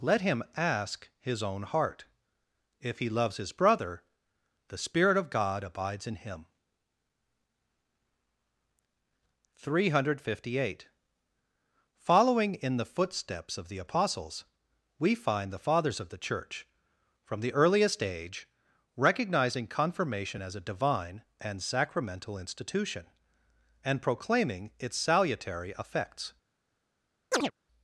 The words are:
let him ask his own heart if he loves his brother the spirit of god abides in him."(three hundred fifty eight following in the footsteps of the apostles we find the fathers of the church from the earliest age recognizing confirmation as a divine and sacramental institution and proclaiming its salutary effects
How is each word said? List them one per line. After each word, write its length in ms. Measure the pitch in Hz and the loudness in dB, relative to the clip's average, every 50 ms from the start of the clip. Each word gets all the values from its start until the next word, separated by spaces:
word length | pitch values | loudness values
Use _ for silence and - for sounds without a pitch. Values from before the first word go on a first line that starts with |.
| 104 | 4
let 180 | 139 196 - | 2 2 4
him 200 | - 196 143 117 - - - | 4 2 0 0 -2 -6 -4
ask 520 | - 165 170 135 104 101 - - - - - _ _ | -2 0 0 2 0 -2 -4 -8 -14 -14 -20 _ _
his 240 | _ 131 123 104 107 | _ -4 -2 -2 -2
own 180 | 98 95 98 | -4 -4 -6
heart 440 | 104 - - 160 147 92 71 - - _ _ _ _ _ _ _ _ _ _ _ _ _ _ _ | -6 -2 0 0 0 0 -2 -8 -20 _ _ _ _ _ _ _ _ _ _ _ _ _ _ _
if 180 | - 120 110 | -8 -8 -4
he 100 | - 123 | -2 -2
loves 300 | 117 107 117 117 113 - | 0 2 0 0 0 -2
his 140 | - 104 92 | -6 -8 -8
brother 520 | - - 180 202 226 196 101 87 87 - _ _ _ _ _ _ _ _ _ _ _ _ _ _ | -2 4 4 4 4 4 0 -8 -8 -12 _ _ _ _ _ _ _ _ _ _ _ _ _ _
the 80 | 85 | -10
spirit 380 | 82 - - - 165 180 202 190 | -10 -8 -2 2 2 4 4 4
of 140 | 196 180 139 | 2 0 0
god 340 | - 113 104 98 98 101 98 | 0 0 2 2 0 -2 -6
abides 440 | 92 - 95 95 98 101 101 - | -8 -6 -4 -4 -4 -4 -4 -6
in 80 | 120 110 | -8 -8
him."(three 3750 | 92 - 113 92 80 82 _ _ _ _ _ _ _ _ _ _ _ _ _ _ _ _ _ _ _ _ _ _ _ _ _ _ _ _ _ _ _ _ _ _ _ _ _ _ _ _ _ _ _ _ _ _ _ _ _ _ _ _ _ _ _ _ _ _ _ _ _ _ _ - 139 151 175 208 190 | -8 -8 -10 -10 -10 -12 _ _ _ _ _ _ _ _ _ _ _ _ _ _ _ _ _ _ _ _ _ _ _ _ _ _ _ _ _ _ _ _ _ _ _ _ _ _ _ _ _ _ _ _ _ _ _ _ _ _ _ _ _ _ _ _ _ _ _ _ _ _ _ -6 0 2 2 2 4
hundred 300 | 147 143 135 151 147 131 | 4 4 4 2 -2 -2
fifty 300 | - 117 107 - - 120 | -2 -4 -4 -4 -4 -4
eight 380 | 120 135 135 101 87 - - _ _ _ _ _ _ _ _ _ _ _ _ _ _ _ _ _ _ _ _ _ _ | -2 0 0 -2 -4 -8 -16 _ _ _ _ _ _ _ _ _ _ _ _ _ _ _ _ _ _ _ _ _ _
following 640 | _ - - 170 190 233 254 247 233 214 208 185 | _ 2 6 8 8 8 6 4 4 2 0 -2
in 220 | - - 131 127 | -2 -2 0 0
the 80 | 120 110 | 0 -2
footsteps 760 | - - - 185 185 - - - - 92 85 82 - - - | -2 0 -2 -2 0 -2 -8 -6 -6 -8 -8 -6 -8 -10 -10
of 80 | 87 | -8
the 100 | 87 101 | -8 -10
apostles 680 | 95 87 - - 165 196 202 - - 80 78 - - - _ _ _ _ _ _ _ _ _ _ | -10 -8 -2 2 2 2 2 0 -6 -8 -10 -12 -14 -14 _ _ _ _ _ _ _ _ _ _
we 160 | _ 147 202 233 | _ 2 2 2
find 400 | 226 - - 107 104 98 98 95 | 2 2 0 2 2 0 -4 -8
the 60 | 92 | -4
fathers 400 | - 147 156 170 160 139 104 - | 0 2 4 4 4 2 -2 -2
of 100 | 104 85 | -8 -10
the 80 | - | -10
church 500 | 92 - - 120 92 - _ - - - _ _ _ _ _ _ _ _ _ _ _ | -10 -4 -4 -2 -4 -4 _ -12 -14 -14 _ _ _ _ _ _ _ _ _ _ _
from 200 | _ - 110 104 | _ -8 -6 -4
the 120 | 110 123 117 | -4 0 4
earliest 480 | 139 151 175 196 208 208 202 - - | 4 6 6 6 4 4 2 2 -2
age 480 | 110 95 90 82 85 87 98 - - _ _ _ _ _ _ _ _ _ _ | -2 -4 -4 -6 -10 -10 -12 -14 -14 _ _ _ _ _ _ _ _ _ _
recognizing 720 | 123 131 165 185 - 247 190 175 147 127 123 - 131 113 | 2 4 4 4 2 -2 0 2 2 2 2 0 -2 -6
confirmation 720 | - - - 147 175 175 - 185 147 110 101 101 - - 101 | -2 0 0 0 0 0 -2 -2 -2 -2 -2 -4 -4 -6 -8
as 160 | 95 95 90 | -8 -8 -8
a 60 | 101 | -8
divine 640 | 87 - 101 92 135 143 135 101 87 87 92 107 _ _ _ _ | -8 -8 -4 0 2 2 2 0 -2 -6 -12 -14 _ _ _ _
and 200 | - 107 101 95 | -8 -8 -6 -6
sacramental 760 | - - - 127 147 - - 175 135 98 90 95 - - 104 95 | -6 -2 0 0 0 0 -2 -4 -4 -4 -8 -10 -8 -10 -10 -8
institution 680 | 90 - - - 117 - - 196 - - - 95 90 _ _ _ _ _ _ _ _ _ _ _ _ _ _ _ - | -8 -10 -10 -10 -10 -4 -2 -2 -2 -2 -6 -10 -10 _ _ _ _ _ _ _ _ _ _ _ _ _ _ _ -2
and 160 | 131 135 131 | -2 -2 0
proclaiming 720 | - 143 120 - - - 226 247 226 131 98 90 101 107 _ _ | 2 0 0 0 0 0 2 2 2 0 -2 -6 -8 -12 _ _
its 160 | 131 117 - | -8 -6 -4
salutary 800 | - - - 165 185 196 156 113 - - 104 87 85 87 92 - - | -2 2 4 4 4 4 2 0 -4 -4 -6 -6 -6 -6 -8 -8 -8
effects 540 | 117 - - 160 104 - - - - - - _ _ _ _ _ _ _ _ _ _ _ _ _ _ _ _ _ _ _ - - 285 202 _ _ _ _ _ _ | -10 -4 -4 -4 -4 -4 -8 -12 -14 -14 -14 _ _ _ _ _ _ _ _ _ _ _ _ _ _ _ _ _ _ _ 0 2 2 0 _ _ _ _ _ _